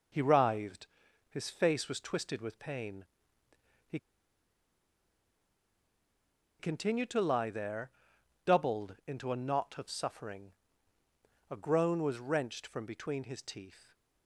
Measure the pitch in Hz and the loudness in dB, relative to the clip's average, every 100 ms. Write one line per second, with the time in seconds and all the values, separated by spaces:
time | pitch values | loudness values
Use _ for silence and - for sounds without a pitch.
0 | _ 151 135 147 123 110 104 - - _ | _ 0 8 8 8 4 -4 -10 -20 _
1 | _ _ _ 139 - - 170 151 - 131 | _ _ _ -8 -8 4 4 4 -2 -6
2 | - 190 - 135 113 - - 135 107 98 | -4 -4 -4 -6 -6 -8 -8 -6 -8 -10
3 | 92 _ _ _ _ _ _ _ _ 117 | -16 _ _ _ _ _ _ _ _ -10
4 | _ _ _ _ _ _ _ _ _ _ | _ _ _ _ _ _ _ _ _ _
5 | _ _ _ _ _ _ _ _ _ _ | _ _ _ _ _ _ _ _ _ _
6 | _ _ _ _ _ _ 170 156 208 233 | _ _ _ _ _ _ -4 -2 0 0
7 | 247 233 180 123 113 104 104 107 127 _ | 0 0 4 2 2 -2 -4 -6 -8 _
8 | _ _ _ _ - 180 139 107 98 95 | _ _ _ _ 4 4 4 -2 -4 -12
9 | - 135 131 127 131 143 - - - - | -10 -6 -4 -2 0 0 -2 -12 -10 -4
10 | 139 - 113 98 98 _ _ _ _ _ | -6 -6 -10 -10 -14 _ _ _ _ _
11 | _ _ _ _ _ 120 117 160 170 170 | _ _ _ _ _ -10 2 4 4 2
12 | 151 120 123 156 123 - - 131 110 113 | 0 -2 0 0 0 -8 -8 -8 -8 -8
13 | - 139 117 123 - 113 95 - - _ | -4 -4 -6 -10 -10 -12 -14 -18 -20 _
14 | _ _ | _ _